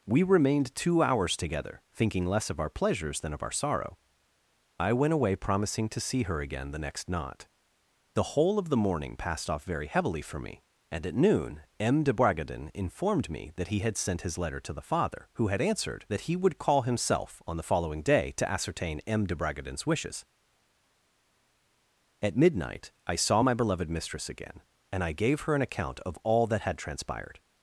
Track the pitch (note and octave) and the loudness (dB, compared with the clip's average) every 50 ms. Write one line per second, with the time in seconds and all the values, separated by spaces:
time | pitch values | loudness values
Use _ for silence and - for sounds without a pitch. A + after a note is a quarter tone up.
0 | _ - A2 D3+ F#3 F#3 F#3+ F3+ C#3 C3+ C#3+ D3 C3+ B2 _ - - F3 E3+ E3 | _ 4 4 4 6 8 8 8 8 6 6 4 2 0 _ -2 0 4 4 4
1 | D#3 B2+ C3 A2 F2+ E2 - - F2+ D#2 D#2+ D2 C2+ - - - _ _ _ - | 4 4 4 2 2 2 0 -2 -2 -2 -2 -4 -4 -6 -12 -16 _ _ _ 2
2 | A#2 G#2 - F#2 F2+ F2 G2 A2 - - F#2 D#2+ D#2 D#2 _ - F#3+ A3 E3+ F#2 | 2 4 4 2 2 2 2 0 0 -2 -4 -2 -4 -4 _ -2 0 0 0 0
3 | E2 D2 C#2+ - - D#2 D2 - - - - - - D3 C3 D2 - - - _ | -2 -4 -4 -4 -4 -4 -6 -6 -6 -4 -4 -2 -2 0 0 -2 -2 -6 -10 _
4 | _ _ _ _ _ _ _ _ _ _ _ _ _ _ _ - E2+ G2 A#2 B2 | _ _ _ _ _ _ _ _ _ _ _ _ _ _ _ -2 2 2 4 4
5 | C#3+ D#3 E3 D3+ B2 G2 F#2+ - - - G2 G2 G#2 - - - A2 G#2+ - - | 4 4 4 4 4 2 2 0 0 0 2 2 2 0 -2 -2 -2 -2 -4 -6
6 | - - - C3 A#2 - F2 D2 C#2+ C#2 C#2+ C2 C2+ C#2+ C#2+ D#2 D2+ C#2 - - | -4 -2 -2 -2 0 0 -2 -4 -2 -4 -6 -8 -6 -6 -6 -6 -6 -6 -8 -8
7 | - - F2+ E2+ C#2+ C2 - _ - _ _ _ _ _ _ _ _ _ _ _ | -6 -4 -4 -2 -4 -6 -10 _ -20 _ _ _ _ _ _ _ _ _ _ _
8 | _ _ _ G#2+ G2 - - C#3+ D#3 F#3 G#3+ G#3 F#3 D#3+ C#3+ A#2 G#2 G2 F2+ D#2 | _ _ _ -2 -2 0 2 2 2 4 2 0 0 2 2 4 4 2 2 0
9 | C#2+ B1 A#1 - - F2+ D#2+ - - - E2 D2 - F#2+ F2 D2 D2+ D2 - F3 | -4 -6 -8 -6 -4 -4 -4 -4 -2 -4 -4 -4 -2 -4 -4 -4 -4 -2 -2 0
10 | F3 B2 E2 D#2 - - - D2 B1 G1+ G1+ - _ _ _ _ _ _ D2 E2 | 0 0 -4 -4 -8 -8 -8 -8 -8 -8 -12 -16 _ _ _ _ _ _ -8 -6
11 | D#2 F2+ D2+ A2+ D#3+ G#3+ F3 G2 C#2+ A1+ - D2+ - _ _ _ G#2+ A2+ C3+ D#3 | -6 -4 2 4 4 6 4 4 0 -4 -8 -12 -16 _ _ _ 2 2 2 4
12 | D3+ C#3 A2+ A2 B2 G#2+ F2+ D#2 D#2 - B1+ A1+ C#2 D#2 _ - F#2+ E2+ - - | 4 2 4 4 4 4 4 2 -4 -6 -6 -8 -8 -10 _ -4 -4 -4 -4 -2
13 | F3 G3+ G#3+ D#3 G#2+ - D#2+ G#1+ G1+ - - - F2+ - G#2+ G2+ F#2+ A#2 G#2+ - | 0 0 2 0 0 -2 -6 -8 -8 -10 -6 -6 -4 -2 -2 0 0 -2 -2 -2
14 | - - F2+ E2+ - F2+ D#2+ F2+ F2 D#2+ C2+ C#2 - - D#2+ - - - D#3+ E3+ | -2 -2 -4 -2 -4 -4 -4 -4 -4 -4 -4 -6 -8 -8 -10 -10 -4 -2 0 0
15 | C3+ - - - - _ _ - A2+ G2 G2 F#2+ C#3 G#3 A3 - - - A1+ - | 0 -2 -4 -10 -16 _ _ -2 0 0 2 0 0 0 0 -2 -4 -6 -8 -10
16 | - _ G#2 G2 - - E3+ F#3 F#3 F#3+ D3 _ - - D3 C#3 A#2 B2+ A#2+ A#2 | -6 _ -6 -4 -2 -2 -2 2 2 0 0 _ 0 2 2 4 4 2 0 0
17 | - - G#2 - - - - - - - E2 D#2+ - - G2+ F2 E2+ D#2+ D2+ D#2 | 2 2 0 0 0 -6 -14 -14 -8 -6 -4 -4 0 2 2 2 2 0 -4 -2
18 | D#2 C#3 D3 A#2+ D2 C2+ - - - - F#2+ F2+ - - F#2 - F#2 E2+ D#2 D2 | 2 4 4 4 4 0 -2 -4 -2 -2 -2 -4 -4 -6 -6 -4 -4 -4 -4 -6
19 | - - A2 G#2+ G#2 F2+ F2+ D2 D#2+ D2+ C#2+ D2 C2+ C2 C2 - - D3 E3 - | -4 -2 0 0 0 0 0 -2 -2 -2 -2 -4 -8 -8 -8 -6 -2 -2 -2 -2
20 | - - - - - _ _ _ _ _ _ _ _ _ _ _ _ _ _ _ | -2 -8 -10 -12 -14 _ _ _ _ _ _ _ _ _ _ _ _ _ _ _
21 | _ _ _ _ _ _ _ _ _ _ _ _ _ _ _ _ _ _ _ _ | _ _ _ _ _ _ _ _ _ _ _ _ _ _ _ _ _ _ _ _
22 | _ _ _ _ - G#2 D#2+ A2+ D3+ F3+ D#3 F#2+ C#2+ A#1 G1+ - - - _ _ | _ _ _ _ -2 0 4 4 4 4 4 2 -6 -6 -8 -12 -14 -16 _ _
23 | _ - F2 E2+ - - G#2+ G#2+ C3 C3 A#2+ A2+ A#2+ G#2+ F#2 F2 F2 D#2 E2 E2 | _ -4 -2 -2 2 4 4 6 6 4 2 2 2 0 2 0 0 -2 -2 -4
24 | - - - - - - C2+ - - - - - _ _ _ _ _ _ - F#2 | -4 -6 -8 -8 -8 -10 -10 -12 -12 -14 -14 -20 _ _ _ _ _ _ -4 -2
25 | F2+ E2 D#2+ - G#2 A#2+ D3+ D3+ - - D3+ C#3 C3 - - - F2+ C2+ B1+ - | -2 -2 -2 0 2 2 2 0 0 0 0 0 0 0 -2 -4 -4 -4 -6 -6
26 | - F#2 E2 - - A2 A2 A#2 A#2 G#2+ A2 G2 - F2+ E2 - - - C#2+ - | -8 -8 -8 -4 0 2 2 2 4 2 0 0 0 -4 -4 -4 -6 -8 -8 -8
27 | - - C2 A1 G1+ - - - _ _ _ _ | -8 -8 -8 -8 -10 -12 -18 -20 _ _ _ _